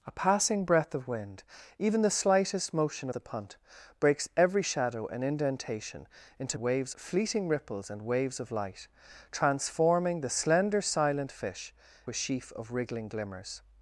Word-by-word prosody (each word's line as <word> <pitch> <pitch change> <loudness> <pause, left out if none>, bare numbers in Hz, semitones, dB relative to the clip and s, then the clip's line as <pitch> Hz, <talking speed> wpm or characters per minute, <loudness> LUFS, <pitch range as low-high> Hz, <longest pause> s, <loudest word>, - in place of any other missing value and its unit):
A - - -10
passing 200 +1 +3
breath 165 -2 +4
of 130 -3 -6
wind, 100 -6 -7 0.3
even 215 +3 +2
the 210 - +5
slightest 195 -1 +3
motion 150 -4 -1
the 125 - -7
punt, 105 -4 -10 0.4
breaks 145 -1 +4
every 185 +3 +5
shadow 120 -8 -1
and 120 +2 -7
indentation 135 -6 -3 0.3
into 135 -2 -4
waves 125 +3 -1
fleeting 200 0 -1
ripples 130 -10 -3
and 105 +1 -10
waves 125 +3 -1
of 125 -2 -8
light, 100 -4 -6 0.4
transforming 165 +4 +2
the 125 - -3
slender, 190 - +3
silent 145 -5 +1
fish - - -8 0.4
a - - -8
sheaf 130 -2 -3
of 115 +1 -11
wriggling 120 -3 -4
glimmers. 100 -3 -8
140 Hz, 150 wpm, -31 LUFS, 120-175 Hz, 0.4 s, the